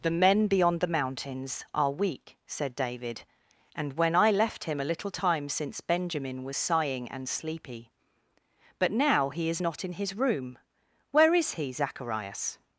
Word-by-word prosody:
"The 165 Hz, -, +2 dB
men 190 Hz, +5 st, +5 dB
beyond 175 Hz, -4 st, +4 dB
the 175 Hz, -1 st, 0 dB
mountains 130 Hz, -2 st, -3 dB
are 145 Hz, -2 st, +3 dB
weak," 175 Hz, 0 st, -4 dB
said 140 Hz, -4 st, -4 dB
David, 120 Hz, -3 st, -4 dB, 0.5 s
"and 145 Hz, -2 st, -4 dB
when 165 Hz, +2 st, +2 dB
I 215 Hz, +5 st, +7 dB
left 215 Hz, +2 st, +1 dB
him 155 Hz, -4 st, -3 dB
a 140 Hz, +2 st, -2 dB
little 170 Hz, +4 st, -3 dB
time 170 Hz, -6 st, 0 dB
since 145 Hz, 0 st, -3 dB
Benjamin 150 Hz, -7 st, -2 dB
was 135 Hz, +1 st, -5 dB
sighing 140 Hz, -7 st, 0 dB
and 130 Hz, -1 st, -8 dB
sleepy. 130 Hz, -9 st, -6 dB, 0.9 s
But -, -, +2 dB
now 235 Hz, -, +4 dB
he 165 Hz, +3 st, -2 dB
is 165 Hz, -, -1 dB
not 170 Hz, 0 st, -3 dB
in 180 Hz, -, -5 dB
his 195 Hz, +2 st, -3 dB
room. 195 Hz, -, -1 dB, 0.5 s
Where 315 Hz, +2 st, +7 dB
is 345 Hz, -3 st, +3 dB
he, 145 Hz, -5 st, -4 dB
Zacharias?" 120 Hz, -7 st, -4 dB
160 Hz, 165 wpm, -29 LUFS, 135-180 Hz, 0.9 s, I